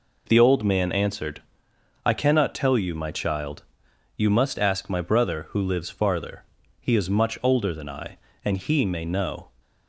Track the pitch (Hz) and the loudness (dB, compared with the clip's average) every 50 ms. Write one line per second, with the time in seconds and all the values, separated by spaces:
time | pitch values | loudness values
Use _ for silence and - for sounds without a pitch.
0 | _ _ _ _ _ - 117 113 120 127 135 127 110 101 98 95 92 90 87 98 | _ _ _ _ _ 2 6 6 6 6 4 2 2 0 2 2 0 0 0 0
1 | 101 104 104 - - 76 76 - _ _ _ _ _ _ _ _ _ _ _ _ | 0 -2 -2 -4 -8 -8 -8 -10 _ _ _ _ _ _ _ _ _ _ _ _
2 | _ 113 113 - - 147 151 160 143 - - - - 131 131 117 92 90 82 80 | _ -2 -2 2 2 2 4 4 2 0 -2 -2 0 2 2 2 0 -2 -4 -4
3 | 78 78 - - - 82 76 76 73 71 73 - _ _ _ _ _ _ _ _ | -6 -6 -6 -4 -4 -2 -2 -2 -4 -6 -8 -10 _ _ _ _ _ _ _ _
4 | _ _ _ - 107 104 101 113 135 139 - - 104 101 95 - - - 98 90 | _ _ _ 0 2 2 4 2 2 0 0 -2 0 0 0 -2 -4 -4 -4 -4
5 | 85 - 104 120 120 95 82 78 76 - - 104 98 92 92 87 80 - - _ | 0 2 2 2 2 0 -2 -6 -8 -6 -4 -2 -2 0 -2 -2 -4 -8 -4 _
6 | 107 101 92 85 76 71 - - - _ _ _ _ _ _ _ _ - 120 107 | 0 0 0 -2 -4 -8 -14 -16 -20 _ _ _ _ _ _ _ _ 0 0 2
7 | 90 90 101 107 113 110 - - - 131 131 123 104 95 80 76 73 71 69 71 | 2 0 2 2 2 0 -2 -2 0 0 2 2 0 -2 -4 -4 -8 -10 -10 -10
8 | - - - _ _ _ _ _ _ 104 98 95 - - 156 151 117 95 90 82 | -10 -12 -14 _ _ _ _ _ _ -2 -2 -2 -2 -2 0 0 0 0 -2 -4
9 | 82 82 87 98 95 78 71 - - - _ _ _ _ _ _ _ | -2 -2 -2 -2 -2 -2 -4 -8 -14 -18 _ _ _ _ _ _ _